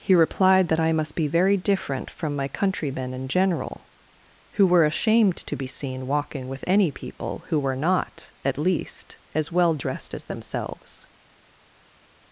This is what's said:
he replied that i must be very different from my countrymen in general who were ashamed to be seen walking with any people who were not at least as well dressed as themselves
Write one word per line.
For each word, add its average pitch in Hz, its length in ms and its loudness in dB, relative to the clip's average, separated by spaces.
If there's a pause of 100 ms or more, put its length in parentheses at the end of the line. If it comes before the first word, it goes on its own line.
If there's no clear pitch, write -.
he 185 120 4
replied 185 540 4
that 165 100 2
i 160 140 2
must 156 200 -2
be 156 140 0
very 180 300 2
different 185 520 -2
from 147 260 -4
my 139 120 -2
countrymen 139 640 -2
in 131 140 -6
general 180 600 -2 (680)
who 202 120 6
were 175 180 4
ashamed 214 540 2
to - 180 -6
be 131 120 -6
seen 131 400 -6
walking 139 400 -4
with 131 180 -8
any 196 240 4
people - 600 -8
who 156 100 2
were 135 160 0
not 147 560 -2 (120)
at 139 140 0
least - 600 -4 (160)
as 156 160 -2
well 170 240 2
dressed 139 400 -6
as - 100 -10
themselves - 800 -8 (1300)